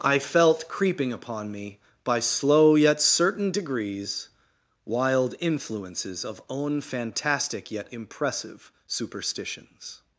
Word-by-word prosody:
I 140 - +5
felt 160 +2 +4
creeping 160 -10 -1
upon 110 -2 -8
me, 100 0 -11 0.3
by 120 -2 +1
slow 145 +7 +6
yet 150 0 +5
certain 190 +6 +4
degrees, 110 - -4 0.5
wild 130 +2 +1
influences 105 - -4
of 110 - -9
own 145 +2 -3
fantastic 140 +3 -2
yet 105 -2 -7
impressive 115 -3 -6 0.2
superstitions. - - -6
130 Hz, 105 wpm, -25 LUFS, 110-150 Hz, 0.5 s, slow